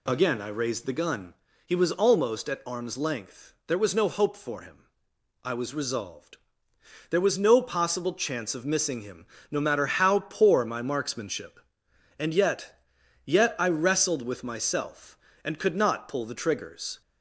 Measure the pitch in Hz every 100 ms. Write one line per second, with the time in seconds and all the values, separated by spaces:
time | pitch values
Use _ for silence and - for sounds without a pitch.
0 | - 131 180 117 104 107 117 110 - 127
1 | 170 117 87 _ _ _ _ 180 175 165
2 | 220 214 123 110 - 135 123 123 120 120
3 | 156 135 92 - - _ - 175 214 180
4 | 202 - 202 - - 101 90 76 _ _
5 | _ _ _ _ 127 120 120 143 131 123
6 | 95 76 _ - _ _ _ _ - -
7 | - 175 190 165 202 247 247 175 170 185
8 | 180 170 - 123 107 131 127 151 - 123
9 | 101 87 - - - 147 151 143 139 -
10 | 190 202 196 - 214 151 113 117 123 143
11 | - - 104 - 87 - _ _ _ _
12 | _ - 156 160 190 131 - _ _ _
13 | _ _ - 175 226 - 180 156 175 185
14 | - 156 120 123 123 113 - 165 98 -
15 | - - _ _ 139 156 190 170 214 117
16 | - 131 113 - 165 139 82 85 - -
17 | _ _